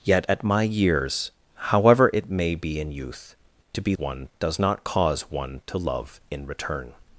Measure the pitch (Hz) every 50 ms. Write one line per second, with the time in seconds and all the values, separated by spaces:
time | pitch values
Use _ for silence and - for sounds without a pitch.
0 | _ 101 95 92 - - 98 - - 104 101 107 110 107 110 107 98 90 80 71
1 | 67 67 - - - - _ _ _ _ _ - - - - 104 101 117 120 127
2 | 131 - - 107 98 113 95 92 87 85 85 80 82 78 76 76 76 76 71 69
3 | 65 64 - - - - - _ _ _ _ _ _ _ - 113 101 104 98 80
4 | 73 69 65 65 67 - _ _ - 82 80 - 98 95 104 - _ - - -
5 | 87 80 71 69 - - 78 71 67 65 67 65 _ - - 92 87 73 64 62
6 | 60 - - - _ _ 73 71 69 67 69 - - - 78 69 64 - - _
7 | - _ -